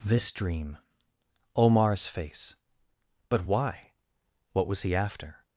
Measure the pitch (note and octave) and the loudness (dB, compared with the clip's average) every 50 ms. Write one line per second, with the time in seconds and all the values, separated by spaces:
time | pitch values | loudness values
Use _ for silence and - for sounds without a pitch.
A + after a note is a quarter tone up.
0 | - G2+ A#2 A#2+ - - - - G#2 F2+ D#2+ D#2+ D2+ D2 D2+ - _ _ _ _ | 0 2 2 2 2 0 0 -2 -4 -4 -4 -4 -6 -10 -12 -16 _ _ _ _
1 | _ _ _ _ _ _ _ _ _ _ _ A#2+ A#2 A#2 A2+ A2 G#2+ G#2+ G#2 F#2+ | _ _ _ _ _ _ _ _ _ _ _ 4 6 6 6 6 4 4 2 0
2 | - - - F#2 D#2+ D2+ - - - - - _ _ _ _ _ _ _ _ _ | -2 -4 -4 -8 -10 -8 -8 -8 -8 -8 -10 _ _ _ _ _ _ _ _ _
3 | _ _ _ _ _ _ B2 G#2 F2 F#2+ G2 A#2 C#3 B2 - - - _ _ _ | _ _ _ _ _ _ -2 -2 0 0 -2 0 0 -4 -8 -10 -20 _ _ _
4 | _ _ _ _ _ _ _ _ _ _ _ G2 F#2 - G2+ - - F#2+ F2+ F#2 | _ _ _ _ _ _ _ _ _ _ _ -2 0 0 -2 -2 -2 0 -2 -2
5 | G2+ G2+ - - - D2+ - - _ _ _ | -2 -4 -6 -10 -16 -16 -16 -20 _ _ _